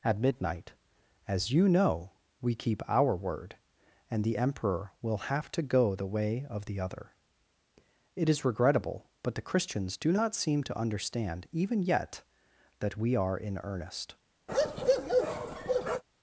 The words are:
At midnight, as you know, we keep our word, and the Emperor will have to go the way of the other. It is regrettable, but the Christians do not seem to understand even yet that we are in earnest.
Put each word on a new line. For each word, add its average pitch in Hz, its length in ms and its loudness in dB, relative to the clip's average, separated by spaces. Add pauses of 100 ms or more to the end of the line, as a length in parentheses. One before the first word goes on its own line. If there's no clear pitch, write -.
At 107 160 2
midnight, 95 540 -2 (540)
as 98 240 0
you 180 180 6
know, 127 420 2 (300)
we 120 140 0
keep 113 320 -2
our 120 280 4
word, 92 400 -6 (540)
and 107 140 0
the 110 140 0
Emperor 107 640 0
will 113 160 0
have 143 340 -4
to - 100 -2
go 127 340 4
the 98 100 -4
way 107 440 -2
of 104 160 -6
the 98 140 -4
other. - 340 -6 (1000)
It 175 120 2
is 151 160 2
regrettable, 110 680 2 (140)
but - 120 -2
the 110 60 -4
Christians - 560 -2
do 151 140 0
not 214 240 0
seem 147 280 0
to - 140 -4
understand 104 760 -2
even 196 320 0
yet 147 400 0 (560)
that 104 180 -2
we 117 180 2
are 95 220 2
in 98 220 -4
earnest. 90 560 -8 (2000)